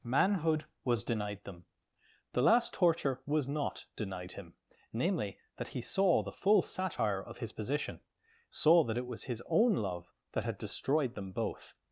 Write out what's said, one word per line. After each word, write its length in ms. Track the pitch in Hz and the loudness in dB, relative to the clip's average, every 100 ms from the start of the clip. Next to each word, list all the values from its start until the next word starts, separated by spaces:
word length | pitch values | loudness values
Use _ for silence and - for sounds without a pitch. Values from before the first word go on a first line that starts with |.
Manhood 600 | 120 131 190 196 160 156 - _ | 0 0 2 2 0 0 -4 _
was 200 | 127 113 | 0 0
denied 400 | - 113 104 101 | 2 -2 -2 -6
them. 220 | - 87 - _ _ _ _ _ _ | -8 -12 -16 _ _ _ _ _ _
The 80 | - | 2
last 320 | 143 233 - | 4 4 0
torture 480 | - 175 160 139 127 - | 2 2 4 -2 -4 0
was 220 | 151 131 | 0 0
not 380 | 151 113 - - - | -2 -2 -4 -14 -6
denied 360 | 98 92 90 | -4 -4 -6
him 220 | - 85 _ _ _ _ | -8 -10 _ _ _ _
namely, 460 | 113 160 175 104 - _ - | -2 0 0 -2 -6 _ -8
that 120 | 120 | -6
he 120 | 127 | -4
saw 420 | - - 196 123 | -2 0 4 2
the 100 | 95 | 0
full 300 | - 196 208 | -4 2 2
satire 600 | - - 185 - 110 98 | 2 -4 -4 0 0 0
of 160 | 104 - | -6 -8
his 140 | 110 | -6
position, 480 | - 107 147 - 85 _ _ _ _ _ | -4 -2 -2 -4 -8 _ _ _ _ _
saw 360 | - 151 170 | 0 4 6
that 140 | 123 110 | 4 0
it 80 | 123 | -2
was 180 | 120 | -6
his 200 | - 113 - | -4 -6 0
own 280 | 175 247 151 | 2 4 2
love 360 | 101 87 - _ _ | 0 -4 -8 _ _
that 120 | - | -4
had 140 | 104 104 | -4 -4
destroyed 560 | 104 - - 151 131 | -6 -6 0 0 0
them 180 | 107 98 | -4 -6
both. 420 | 92 107 - - _ _ | -2 -2 -4 -14 _ _